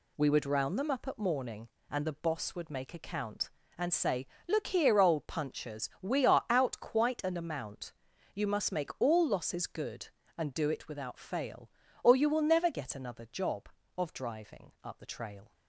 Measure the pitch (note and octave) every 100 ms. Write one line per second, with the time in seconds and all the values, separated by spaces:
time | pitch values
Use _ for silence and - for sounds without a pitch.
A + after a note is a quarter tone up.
0 | _ - D3 D3 C#3+ C#3 C#3 G3+ D#4 C4
1 | - - G3+ D3 B2 G#2+ A#2 _ _ D3
2 | D3+ C#3+ E3 E3 - F3 D#3+ C#3+ B2+ E3+
3 | - D#3+ A#2 - - _ _ - F3 -
4 | E3 B2+ C3+ - - G#4 - F4+ D4 G#3
5 | F#3 D3+ - - C#3 - B2 A2 - -
6 | F#3+ C#4 B3 D3 - B3 C4 - - A3
7 | A#3+ B3+ F#3 F3 E3 D3 G#2+ G#2 - _
8 | _ _ _ - G3+ G#3 - E3+ C#3+ -
9 | C4 E4+ D#4+ F#3+ - F3 - - C3 G#2+
10 | - _ _ - D3+ C3+ D3 D#3+ - C#3+
11 | B2+ - - F3 B2 - A2+ _ _ -
12 | A3+ B3+ D4 D#4 D4+ D#4+ E4+ A3+ C3 C#3
13 | B2+ A#2+ A2+ - F3+ G#2 - _ _ -
14 | E3+ - B2 A2 G#2+ - - _ A#2+ -
15 | - - A2 G2+ - _